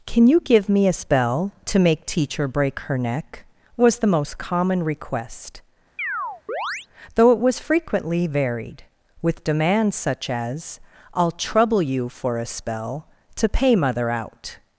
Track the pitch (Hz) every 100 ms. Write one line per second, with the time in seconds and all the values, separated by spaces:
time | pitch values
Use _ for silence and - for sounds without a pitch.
0 | - 233 240 330 - 220 196 202 196 170
1 | - 135 120 131 196 _ - 196 175 156
2 | - - 143 - 139 143 139 - - 131
3 | 123 127 - - - _ _ - 240 226
4 | 214 165 147 - - 175 185 185 156 147
5 | - 123 117 - - - _ _ _ -
6 | 1047 1077 1017 719 - 587 932 - - -
7 | - - 233 220 247 240 - 330 - 202
8 | 160 170 175 143 131 120 - - - _
9 | _ - 170 - - 156 160 208 214 -
10 | 156 127 - 120 117 143 - - - -
11 | - 180 170 165 - 220 226 220 147 131
12 | 123 - 127 117 117 - - 110 113 143
13 | - _ _ - 214 - 269 220 139 120
14 | 120 117 107 _ - - _